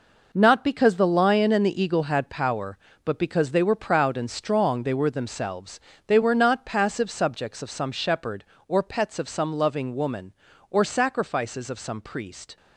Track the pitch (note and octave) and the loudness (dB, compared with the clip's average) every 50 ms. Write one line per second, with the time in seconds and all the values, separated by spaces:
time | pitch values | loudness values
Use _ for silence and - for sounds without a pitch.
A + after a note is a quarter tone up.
0 | _ _ _ _ _ _ _ F#3 G#3 A3+ B3 A3+ - C#4+ C4+ - C4 A3+ F#3 F3 | _ _ _ _ _ _ _ 6 6 6 6 6 2 -4 0 4 4 4 6 4
1 | G3 F3 F3 F3 F#3 G3 G#3 G#3+ G#3+ G#3+ A3 G#3 G3+ F#3+ - - F#3+ E3+ F3 E3 | 2 4 4 4 4 4 4 4 4 4 4 4 2 0 0 0 -2 0 0 0
2 | D3+ C#3+ D3+ C#3 C3+ _ - - C#3 B2+ A#2+ G#2+ G2 G2 G2 _ _ _ _ _ | 0 2 0 0 0 _ -6 -2 -2 -2 -2 -2 -4 -8 -10 _ _ _ _ _
3 | _ D#3+ D#3 _ F3+ E3 - F3+ D#3 C3 C#3 F3 F3 G3+ A3 G#3 - - F3+ D#3 | _ -4 -2 _ -4 -2 0 0 0 2 2 2 2 2 0 -2 0 0 2 2
4 | C#3+ C3+ B2 B2 A#2+ A#2 - - - - G#3+ G#3+ G#3 D#3 B2 B2 A#2+ C3+ C3 C3 | 2 2 0 -2 -6 -6 -8 -10 -4 0 0 2 2 2 0 -2 -2 -2 -2 0
5 | D3 D3+ C3 C#3+ B2 A2 - - B2 G2 F#2 F2+ G2 F#2 - - _ - - _ | 0 -2 -2 -4 -8 -8 -6 -6 -6 -6 -6 -10 -14 -16 -20 -20 _ -20 -20 _
6 | _ - G#3 A3 A3 A#3 A#3+ A#3 A#3 A#3+ C4 B3 _ - - G#3+ G3+ G#3 - - | _ 2 2 4 4 4 2 4 4 4 2 0 _ -4 0 0 0 0 0 -4
7 | A#3 G3 - - F3+ D3+ B2 - B2+ A2+ - - C#3+ - - - C#3+ C3+ B2+ - | -6 -6 -2 -2 -2 -2 -2 -4 -10 -10 -8 -12 -12 -12 -6 -6 -6 -6 -4 -4
8 | - F#3 E3 - - A#2+ G#2 G2 - _ _ _ _ - E3+ F#3+ F#3+ _ - A3+ | -2 -2 -2 -2 -2 -8 -8 -8 -12 _ _ _ _ -2 -2 -2 -2 _ -4 -4
9 | G#3+ - - - D3 - - - D#3 D#3 D#3 D3+ D3+ D3+ C3+ D3 C3 B2+ B2 C3 | -4 -2 -4 -8 -8 -6 -4 -4 -4 -2 0 0 0 0 0 -2 -6 -6 -4 -4
10 | D3+ C#3+ A#2+ G2 F#2 F#2+ _ _ _ _ - _ _ _ - G3+ G#3 - - B3 | -4 -4 -4 -8 -10 -14 _ _ _ _ -20 _ _ _ 0 0 0 0 0 0
11 | B3 C4+ - B3+ G#3+ - - C3+ A#2+ A#2 - C3 B2 - B2+ - - - A2+ A2 | 0 0 0 -4 -4 -2 -2 -4 -4 -4 -8 -10 -8 -8 -10 -10 -8 -8 -8 -8
12 | _ - - C#3+ G#2+ F#2 F2+ - - - - _ _ _ _ | _ -10 -10 -10 -10 -10 -14 -18 -20 -20 -20 _ _ _ _